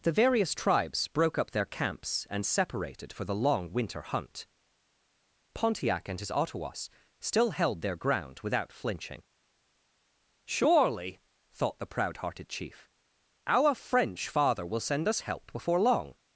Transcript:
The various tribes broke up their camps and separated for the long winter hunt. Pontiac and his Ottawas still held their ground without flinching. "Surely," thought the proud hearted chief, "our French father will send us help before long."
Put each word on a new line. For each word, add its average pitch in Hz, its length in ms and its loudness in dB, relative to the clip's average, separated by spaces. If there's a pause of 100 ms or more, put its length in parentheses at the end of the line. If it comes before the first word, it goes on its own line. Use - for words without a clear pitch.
The 170 200 4
various 247 320 4
tribes 120 540 2
broke 165 280 2
up 131 140 0
their 104 160 0
camps - 600 -4
and 101 160 -2
separated 90 680 -2
for - 100 -6
the 98 120 -2
long 104 360 0
winter 101 300 -2
hunt. - 460 -6 (1040)
Pontiac 127 560 0
and 92 100 -4
his 101 120 -8
Ottawas 104 580 -4 (300)
still 226 320 2
held 135 300 0
their 95 140 0
ground 82 440 -2
without 107 320 -2
flinching. - 500 -6 (1200)
"Surely," 160 760 4 (320)
thought - 260 -2
the - 80 -6
proud 95 400 -2
hearted 85 240 -8
chief, - 400 -10 (560)
"our 262 300 4
French 170 520 0
father 123 380 2
will 101 140 -2
send 147 280 -2
us - 200 -2
help - 260 -6
before 170 260 0
long." 151 360 2 (200)